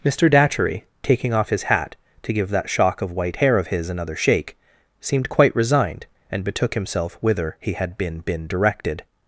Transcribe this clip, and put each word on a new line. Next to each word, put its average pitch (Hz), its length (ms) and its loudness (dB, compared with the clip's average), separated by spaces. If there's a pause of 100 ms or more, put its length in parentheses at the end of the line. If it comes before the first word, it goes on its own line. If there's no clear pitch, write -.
Mister 147 260 4
Datchery, 135 560 2 (180)
taking 123 280 2
off 110 180 0
his 101 140 0
hat 92 320 -2 (280)
to 117 100 -4
give 101 160 -2
that 98 200 -2
shock 95 340 2
of 90 80 -6
white 90 260 -4
hair 131 220 4
of 90 100 0
his 87 220 -4
another 85 260 -6
shake, - 420 0 (440)
seemed 131 260 -2
quite - 280 4
resigned, 117 500 0 (260)
and 98 120 -4
betook - 300 -2
himself 92 460 -4
whither 87 380 0
he 98 140 -4
had 90 260 -4
been 82 220 -4
been 82 260 -4
directed. 90 560 0 (240)